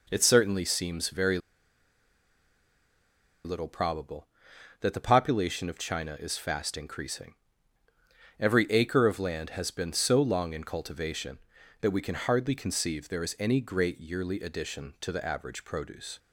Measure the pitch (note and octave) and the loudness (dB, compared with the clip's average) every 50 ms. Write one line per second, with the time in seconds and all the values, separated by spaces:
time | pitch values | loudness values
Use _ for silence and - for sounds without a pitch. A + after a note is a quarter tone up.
0 | _ - - G2+ - - B2 A#2+ A2 G2 G2 F#2+ F2 - - - F#2 F2 E2+ E2+ | _ -4 0 4 6 8 8 8 8 6 0 -2 0 -2 -2 -2 -2 -4 -4 -4
1 | - - - F#2 F#2+ F#2+ F#2 F2+ - _ _ _ _ _ _ _ _ _ _ _ | -6 -6 -2 0 2 2 2 0 -2 _ _ _ _ _ _ _ _ _ _ _
2 | _ _ _ _ _ _ _ _ _ _ _ _ _ _ _ _ _ _ _ _ | _ _ _ _ _ _ _ _ _ _ _ _ _ _ _ _ _ _ _ _
3 | _ _ _ _ _ _ _ _ - E2+ F2+ E2 E2 D#2 - - F#2 E2+ D#2+ D#2 | _ _ _ _ _ _ _ _ -8 -8 -6 -6 -6 -8 -2 -2 0 0 0 -4
4 | D2+ - D2 D2+ - _ _ _ _ - - - - - - _ - G2+ - G#2+ | -6 -10 -12 -14 -14 _ _ _ _ -20 -20 -20 -20 -20 -14 _ -2 -2 -2 -2
5 | - - B2 B2+ - - C3 G#2+ F2+ F2+ - - F#2 E2+ E2 - - - F#2+ E2 | 6 6 6 6 8 4 2 2 2 0 -2 -4 -6 -6 -6 -6 -6 -4 -4 -4
6 | D#2+ D#2 D2+ D2 D2+ E2+ - - - - D#2 D2 - - - - - D#2+ - - | -4 -6 -8 -10 -6 -6 -6 -6 -4 -4 -4 -4 -4 -6 -8 -8 -12 -10 -10 -10
7 | D#2 D#2 - - F2 E2+ - _ _ _ _ _ _ _ _ _ _ _ _ _ | -8 -8 -8 -10 -12 -18 -20 _ _ _ _ _ _ _ _ _ _ _ _ _
8 | _ _ _ _ - - _ - G#2+ G#2+ A#2 A#2 A2 - G#2+ A2+ A#2+ - - C#3 | _ _ _ _ -20 -20 _ 0 2 4 4 4 4 6 4 4 4 4 4 4
9 | A#2+ A2 F#2 - F#2+ F#2 E2 D#2+ D#2+ F2 - F#2+ E2+ - - - F2+ E2+ - - | 4 4 2 2 -4 -4 -2 -4 -6 -6 -6 -6 -6 -6 -4 -4 -6 -4 -2 -2
10 | - - B2+ C3+ D3 B2 G2 F2+ F2 E2 D#2+ D#2 D#2+ - - E2 D#2 - D#2 D2+ | 2 4 4 4 6 4 2 0 0 -2 -6 -8 -8 -6 -6 -6 -6 -8 -8 -6
11 | D#2+ D#2+ D#2 - - C#2 - - - _ _ - - - - _ - G#2 F#2+ G2 | -4 -4 -4 -6 -8 -10 -12 -14 -20 _ _ -20 -20 -20 -10 _ 0 0 2 0
12 | - - F2 F2 - - B2 B2 B2 C#3 C3 - - F#2+ - - - F2+ D#2+ D2+ | -2 -2 -6 -2 2 2 2 2 2 0 -4 -2 -2 -4 -2 -2 -2 -2 -2 -4
13 | D2 - - E2+ E2+ E2+ - - G#2 A2 B2+ C#3 A#2+ - F#2 F#2 F2+ F2+ - - | -6 -6 -6 -4 -4 -6 -4 -2 0 2 2 2 2 0 0 2 2 2 0 -6
14 | E2 D#2+ F2+ F#2 F#2 F2+ F#2+ - - F2 - E2 D#2 - - D#2 C#2 C#2+ - _ | -8 -6 -4 -4 -2 -2 -4 -4 -6 -6 -6 -6 -6 -6 -8 -10 -10 -12 -12 _
15 | - - E2+ - - D#2+ D2+ C#2 - C2 C#2 - - - - E2 C#2+ - - - | -8 -4 -4 -4 -4 -4 -6 -4 -6 -10 -12 -12 -10 -6 -6 -6 -6 -8 -12 -16
16 | - - - - _ _ | -14 -14 -16 -16 _ _